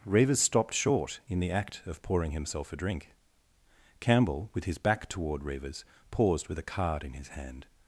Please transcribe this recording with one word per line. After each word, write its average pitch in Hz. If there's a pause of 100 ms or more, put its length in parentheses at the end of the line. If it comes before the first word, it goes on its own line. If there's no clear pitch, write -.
Reivers 127
stopped -
short -
in 90
the 90
act 101
of 85
pouring 85
himself 73
a -
drink. 82 (880)
Campbell, 110
with 90
his 90
back 107
toward 76
Reivers, 69 (240)
paused 95
with 85
a -
card 80
in 65
his 69
hand. 65 (200)